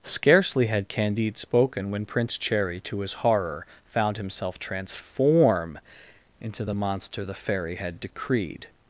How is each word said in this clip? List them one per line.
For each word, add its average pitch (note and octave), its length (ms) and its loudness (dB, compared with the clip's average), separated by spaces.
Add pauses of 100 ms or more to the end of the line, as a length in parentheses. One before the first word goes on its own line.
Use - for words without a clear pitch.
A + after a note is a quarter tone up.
Scarcely C#3+ 640 4
had G#2 220 -2
Candide G#2+ 480 0
spoken A#2+ 540 0
when G#2 140 -4
Prince A#2 320 -2
Cherry, F#2+ 440 -2
to G2+ 200 -6
his G2 120 -6
horror, F#2 520 0 (220)
found G#2+ 300 0
himself F#2+ 400 -6
transform F#2+ 1200 2 (640)
into A2 240 -6
the G#2 100 -4
monster G2+ 540 -4
the F#2+ 80 -8
fairy F2+ 440 -4
had F2+ 240 -6
decreed. - 680 -4 (240)